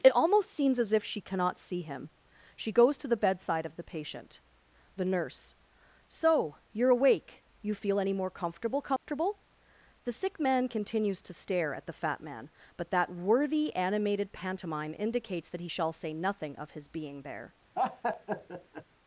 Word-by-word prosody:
It - - +10
almost 400 +4 +6
seems 270 -4 +4
as 225 -3 +2
if 215 -1 +5
she 210 - -3
cannot 180 -1 -1
see 180 -1 +3
him. 145 -3 -10 0.5
She 220 - -4
goes 240 +6 +7
to 280 - -4
the 235 -2 +3
bedside 185 -5 +2
of 160 -1 -9
the 170 - -10
patient. 155 -4 -9 0.6
THE 185 - -1
NURSE 185 -2 0 0.5
So, 315 - +4 0.2
you're 245 +4 +3
awake. 255 +2 +4 0.2
You 210 -1 -2
feel 200 -1 0
any 195 0 +1
more 190 -1 -2
comfortable 190 +11 -3
comfortable? 305 +9 -2 0.6
The 245 - -3
Sick 385 - 0
Man 260 -3 +3
continues 215 -4 -1
to 180 - -7
stare 170 -5 0
at - - -12
the - - -9
Fat - - -3
Man, - - -12 0.3
but 170 -1 -7
that 180 0 +2
worthy 280 - +2
animated 205 +2 0
pantomime 165 -5 -5
indicates 215 -6 -3
that 175 - -8
he 175 - -7
shall 165 -1 -1
say 160 -1 -3
nothing 165 -4 -3
of 150 - -11
his 145 -2 -9
being 140 -3 -9
there. 145 - -11
195 Hz, 165 wpm, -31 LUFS, 170-245 Hz, 0.6 s, It